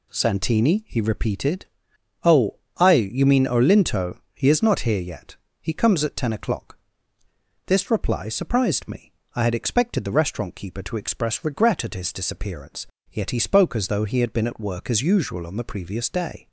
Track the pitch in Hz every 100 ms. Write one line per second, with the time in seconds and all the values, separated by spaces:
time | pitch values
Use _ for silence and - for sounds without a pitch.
0 | _ - 117 98 - 110 123 208 - 117
1 | 104 - 113 101 139 185 - _ _ _
2 | _ _ 170 156 110 _ _ - 185 151
3 | 98 123 139 139 131 120 135 208 165 104
4 | 90 - _ _ 135 151 220 196 - 104
5 | 87 80 - - _ _ - - 226 165
6 | 147 - 123 110 - 92 _ - _ _
7 | _ _ _ _ _ _ - 190 - 214
8 | - 101 104 - - 247 240 - - 98
9 | _ _ _ 120 117 113 - - 240 -
10 | 101 120 147 - 92 - 95 98 - 110
11 | - - 113 - 156 139 226 185 101 -
12 | 87 - - - 104 80 69 - - _
13 | _ - 98 123 - 196 190 113 98 104
14 | 104 123 120 117 113 - 104 90 - 110
15 | 147 202 135 92 85 98 - 101 85 107
16 | - 180 170 - _